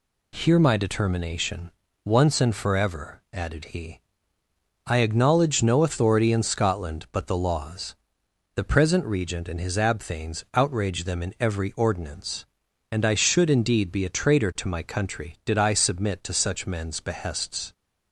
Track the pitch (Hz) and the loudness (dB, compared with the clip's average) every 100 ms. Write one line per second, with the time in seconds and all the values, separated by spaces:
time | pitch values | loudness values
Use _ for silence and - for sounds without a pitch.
0 | _ _ _ - - 170 151 110 98 - | _ _ _ -2 4 6 6 4 0 0
1 | 101 90 85 82 - 82 87 _ _ _ | 0 0 -4 -6 -6 -8 -12 _ _ _
2 | 104 117 151 - 123 104 101 95 101 80 | 2 4 4 4 0 0 -2 0 -2 -4
3 | 69 - _ 95 82 80 - 87 82 - | -14 -18 _ -8 -8 -8 -12 -12 -12 -16
4 | _ _ _ _ _ _ _ _ - 123 | _ _ _ _ _ _ _ _ -2 2
5 | 113 110 131 170 165 - 113 127 160 - | 2 4 4 4 4 2 4 4 2 2
6 | 113 110 113 113 107 - 101 98 87 78 | 4 4 4 2 0 0 0 0 -6 -8
7 | - 98 - 90 90 82 73 92 - - | -6 -6 -2 -2 0 -2 -6 -12 -14 -14
8 | _ _ _ _ _ - 101 139 156 180 | _ _ _ _ _ -8 2 4 4 2
9 | 120 95 87 85 85 85 90 90 110 110 | 0 -4 -2 -6 -6 -6 -4 0 0 0
10 | - 80 80 80 - 127 143 123 98 82 | -6 -8 -8 -10 -4 0 0 0 -2 -4
11 | 85 87 87 - 117 101 98 - 113 92 | -4 -4 -6 -2 -2 -2 -6 0 0 0
12 | 76 92 - - - _ _ _ _ 110 | -6 -10 -10 -10 -12 _ _ _ _ 0
13 | 110 107 - - 170 135 117 117 92 98 | 2 2 2 4 4 4 4 2 2 -2
14 | 92 - 143 147 104 - 101 85 - - | -4 -2 2 2 2 -4 -6 -6 -4 -4
15 | 98 - 78 - - 107 107 104 - 90 | -4 -6 -12 -10 -2 2 2 2 0 0
16 | 104 95 - 92 104 92 - 85 82 - | -4 -4 -6 -4 -2 -4 -6 -6 -6 -8
17 | - 87 90 80 - - - _ _ _ | -8 -8 -8 -8 -8 -10 -12 _ _ _
18 | _ | _